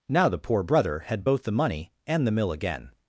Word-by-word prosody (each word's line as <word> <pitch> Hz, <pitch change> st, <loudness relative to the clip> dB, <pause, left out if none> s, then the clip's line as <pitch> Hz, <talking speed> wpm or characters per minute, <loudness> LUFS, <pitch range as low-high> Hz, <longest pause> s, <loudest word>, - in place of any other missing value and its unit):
Now -, -, +5 dB
the -, -, -4 dB
poor -, -, 0 dB
brother 75 Hz, -, +2 dB
had 100 Hz, +5 st, -6 dB
both 135 Hz, 0 st, +2 dB
the 115 Hz, -, -5 dB
money 85 Hz, -7 st, -1 dB
and 155 Hz, -4 st, +1 dB
the 110 Hz, -, +1 dB
mill 110 Hz, -3 st, 0 dB
again. 75 Hz, -5 st, -6 dB
105 Hz, 235 wpm, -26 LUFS, 80-125 Hz, -, Now